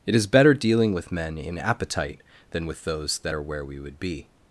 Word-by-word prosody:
It 105 - +1
is 110 -3 +4
better 135 +7 +9
dealing 115 -4 +3
with 85 -2 -6
men 80 -3 -5
in 85 +3 -8
appetite, - - -3 0.3
than 85 -1 -5
with 80 - -10
those 75 -3 -2
that 80 - -4
are 75 -1 -4
where 75 -1 -7
we 70 0 -13
would 70 +1 -14
be. 90 -2 -7
80 Hz, 225 wpm, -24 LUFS, 75-105 Hz, 0.3 s, better